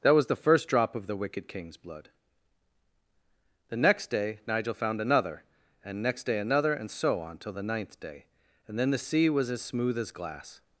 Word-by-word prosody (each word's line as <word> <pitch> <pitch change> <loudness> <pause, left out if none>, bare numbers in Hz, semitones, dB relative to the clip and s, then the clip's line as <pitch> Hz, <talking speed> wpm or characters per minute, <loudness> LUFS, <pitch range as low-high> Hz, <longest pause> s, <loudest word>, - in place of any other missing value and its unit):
That 145 - +8
was 150 -5 +5
the - - +1
first 160 -1 +5
drop 120 -3 +3
of 105 -5 -7
the 105 - -4
wicked 100 0 -7
King's 85 -5 -11
blood. 80 -3 -15 1.6
The - - -6
next - - +4
day 105 +1 -2
Nigel 115 +1 -1
found 110 -1 -3
another, 125 +6 +2 0.4
and 100 +1 -7
next 125 +2 -2
day 115 -4 0
another, 145 +8 +2
and 110 -8 -6
so - - 0
on 80 0 -12
till 105 +5 -10
the 100 +1 -8
ninth 110 -2 -5
day, - - -13 0.4
and 110 - -9
then 125 +2 +2
the 135 - +2
sea 160 +5 +3
was 135 -5 +1
as 120 -2 -4
smooth 125 0 -2
as 115 -4 -4
glass. - - -11
115 Hz, 200 wpm, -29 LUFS, 105-125 Hz, 1.6 s, That